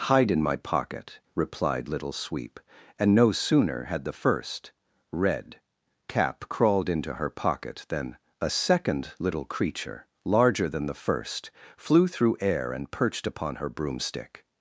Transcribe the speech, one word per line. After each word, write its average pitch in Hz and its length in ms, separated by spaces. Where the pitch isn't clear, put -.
"Hide 135 260
in 78 100
my 71 140
pocket," - 640
replied 71 520
Little 69 280
Sweep, - 480
and 104 120
no 113 200
sooner 80 520
had 76 200
the 73 80
first - 600
Red 80 460
Cap - 420
crawled 101 380
into 76 280
her 71 160
pocket - 580
than 67 300
a 80 120
second 127 680
little 80 280
creature, - 580
larger 107 460
than 76 160
the 71 80
first, - 580
flew 175 280
through 117 340
air 71 320
and 67 180
perched - 360
upon 73 280
her 67 160
broomstick. 65 760